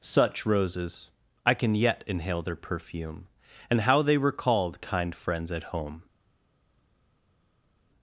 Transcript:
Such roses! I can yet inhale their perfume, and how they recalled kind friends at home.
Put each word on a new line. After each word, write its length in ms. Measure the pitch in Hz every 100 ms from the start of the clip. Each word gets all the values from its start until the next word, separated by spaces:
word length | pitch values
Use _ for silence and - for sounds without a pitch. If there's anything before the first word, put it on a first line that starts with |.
Such 440 | - - 120 - 107
roses! 640 | 101 95 90 87 - - _ _ _
I 80 | 123
can 220 | 127 113
yet 280 | 107 - - -
inhale 340 | 92 85 85
their 140 | 87
perfume, 720 | 82 - 85 - 85 80 82 90 _ _ - -
and 120 | 120
how 200 | 107 139
they 160 | 147 147
recalled 640 | 139 - 131 110 90 82
kind 320 | - 92 87
friends 380 | - - 82 82
at 140 | 85
home. 360 | - 82 73 78 - _ _ _ _ _ _ _ _ _ _ _ _ _ _ _ _ _ _ _